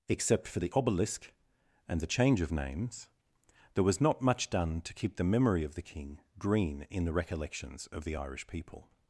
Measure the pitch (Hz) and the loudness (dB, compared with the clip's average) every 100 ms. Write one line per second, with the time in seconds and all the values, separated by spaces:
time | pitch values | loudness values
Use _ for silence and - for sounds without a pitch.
0 | - 101 - 110 - 101 87 135 120 90 | -2 -2 4 2 2 -4 0 2 2 2
1 | 110 - - _ _ _ _ _ - 85 | 0 -2 -14 _ _ _ _ _ -4 -4
2 | 80 - 131 113 78 80 67 71 120 - | -2 2 4 4 2 -2 -4 -6 -8 -10
3 | - _ _ _ _ _ _ - 95 98 | -18 _ _ _ _ _ _ 2 4 4
4 | 151 - 127 123 - 98 82 82 - - | 2 4 0 0 0 0 0 -2 -6 -6
5 | 110 - 90 113 127 87 76 - - 78 | -6 0 2 4 4 4 0 -6 -12 -12
6 | 71 73 _ - 101 107 85 71 73 101 | -12 -14 _ -6 0 2 2 -2 -6 -2
7 | 85 82 82 82 76 - - 67 - - | 0 0 -2 -6 -6 -8 -12 -12 -12 -8
8 | 78 78 69 65 - 85 - - - _ | -6 -6 -6 -10 -10 -10 -10 -16 -20 _